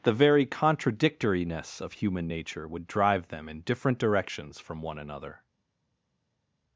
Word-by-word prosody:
The 120 - +4
very 145 +3 +6
contradictoriness 115 - 0
of - - -9
human 90 -5 -3
nature 80 -1 -7
would 85 +2 -11
drive 100 -4 +2
them 80 -1 -12
in 80 0 -12
different 125 +5 0
directions 100 - -1
from 80 -2 -12
one 80 -1 -8
another. 75 -1 -12
90 Hz, 135 wpm, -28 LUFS, 80-125 Hz, -, very